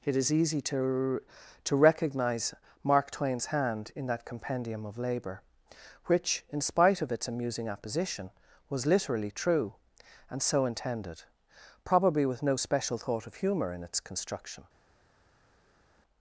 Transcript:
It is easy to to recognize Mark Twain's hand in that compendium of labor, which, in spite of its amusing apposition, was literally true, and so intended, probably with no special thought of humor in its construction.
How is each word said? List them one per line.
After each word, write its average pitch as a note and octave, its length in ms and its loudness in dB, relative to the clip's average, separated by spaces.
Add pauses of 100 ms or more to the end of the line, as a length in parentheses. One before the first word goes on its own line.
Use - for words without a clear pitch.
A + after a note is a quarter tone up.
It C3+ 120 0
is C3+ 180 2
easy D#3 280 2
to C3 600 0 (420)
to - 120 0
recognize C#3 800 4 (280)
Mark C#3 280 4
Twain's B2+ 360 -2
hand A#2 480 -2
in C3+ 120 -6
that A#2 180 -4
compendium A#2 580 -6
of G#2+ 140 -8
labor, A#2+ 460 -4 (640)
which, - 440 2
in D3 100 -4
spite F3 440 2
of C3+ 80 -4
its A#2 160 -4
amusing A#2+ 400 -4
apposition, G#2+ 640 -6 (360)
was C3+ 200 -2
literally B2 420 2
true, C#3+ 460 0 (520)
and C3+ 140 -6
so C#3 240 2
intended, A2+ 600 -6 (580)
probably F3 420 4
with B2+ 160 -2
no C#3 160 2
special C3 420 -2
thought A2+ 300 -4
of - 80 -16
humor D#3+ 380 -2
in F2 100 -8
its - 160 -6
construction. - 640 -10 (1600)